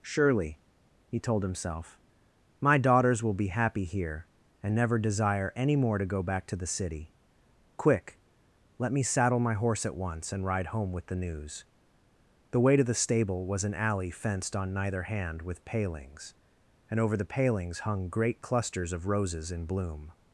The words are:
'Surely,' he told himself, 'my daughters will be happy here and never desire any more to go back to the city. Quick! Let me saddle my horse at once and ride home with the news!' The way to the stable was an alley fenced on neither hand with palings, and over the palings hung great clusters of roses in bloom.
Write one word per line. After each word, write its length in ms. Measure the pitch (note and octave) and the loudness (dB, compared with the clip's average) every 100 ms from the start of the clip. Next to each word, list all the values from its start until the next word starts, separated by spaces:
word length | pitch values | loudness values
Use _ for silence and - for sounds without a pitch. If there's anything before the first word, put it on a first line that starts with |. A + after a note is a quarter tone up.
'Surely,' 580 | - - C#3+ A#2 D#2 D2+ _ _ _ _ _ | -2 4 4 4 0 -6 _ _ _ _ _
he 120 | A#2 | -4
told 240 | - A2 | 0 0
himself, 560 | F#2+ F2+ F2+ D#2+ - - _ _ _ _ _ _ | 0 -4 -6 -6 -10 -18 _ _ _ _ _ _
'my 180 | C#3+ D3 | 4 6
daughters 440 | B2+ B2+ B2 A#2 | 8 6 6 4
will 100 | A2 | 0
be 140 | G2 G2 | 0 -2
happy 380 | G2 A2+ G#2+ | 0 0 0
here 420 | F2 G2+ E2 D#2 - _ _ _ | -4 -4 -4 -6 -12 _ _ _
and 120 | G#2 | 0
never 220 | G#2+ A#2+ A#2 | 2 2 2
desire 560 | G#2+ G#2 G#2 G2+ F#2+ | 2 2 2 2 -2
any 200 | - C3+ | -2 2
more 220 | D3 B2 G2+ | 2 2 2
to 80 | |
go 180 | F#2+ G2 | 0 0
back 240 | F2+ F#2 - | 0 -2 -4
to 80 | |
the 120 | F#2+ F2+ | -6 -4
city. 460 | - F2+ D#2 D#2 _ _ _ _ _ _ - | -4 -4 -6 -10 _ _ _ _ _ _ 2
Quick! 420 | D#3+ A#2+ - - _ _ _ _ _ - | 4 4 0 -20 _ _ _ _ _ -6
Let 140 | B2 | -2
me 120 | C#3 | 0
saddle 360 | B2 - B2 A#2+ | 0 2 4 4
my 140 | A#2+ | 2
horse 320 | G#2 A#2 G#2+ | 2 0 0
at 100 | G#2+ | -4
once 360 | - F#2 E2 - | -4 -6 -6 -6
and 120 | G2 | -4
ride 220 | F#2+ F#2 F2+ | -2 -2 -2
home 240 | A2+ G2 | -4 -2
with 160 | F2+ - | -4 -4
the 80 | |
news!' 500 | F#2 F2+ D#2 D2+ - - _ _ _ _ _ _ _ _ | -4 -4 -6 -10 -14 -18 _ _ _ _ _ _ _ _
The 100 | B2 | 2
way 160 | B2 | 6
to 80 | C#3+ | 6
the 120 | B2 | 4
stable 500 | A2+ - A#2 G2+ F#2 | 0 2 2 2 -2
was 180 | F#2 G2 | -2 -2
an 100 | G2+ | -2
alley 380 | F2+ A2 G2+ F2+ | -2 -2 0 -4
fenced 460 | - A2+ G2 - G2+ | -4 -4 -4 -4 -4
on 160 | F#2+ | -4
neither 300 | F#2+ G2 F#2+ | -2 -2 -4
hand 380 | F2 G#2+ F2 D#2+ | -4 -4 -4 -6
with 220 | E2 E2+ | -8 -10
palings, 680 | - A#2 G2+ D#2 C2 D2 - _ _ _ _ _ _ | -6 -4 -2 -4 -12 -18 -18 _ _ _ _ _ _
and 100 | A2 | 0
over 160 | A2 | 2
the 100 | G#2 | 0
palings 540 | G2 C3+ C3 G#2+ F2 E2+ | -2 0 0 0 -4 -6
hung 300 | A2 G2+ F2+ | -4 -2 -2
great 340 | A2 A2+ - | 0 0 -2
clusters 500 | - B2 - F#2 E2+ | -2 -2 -2 -6 -4
of 140 | F2 | -4
roses 460 | F#2 G#2 G2 E2 D#2+ | 0 0 0 -4 -6
in 140 | F2 | -8
bloom. 480 | E2 F#2+ F2 D2+ D2+ - _ | -4 -4 -4 -8 -14 -20 _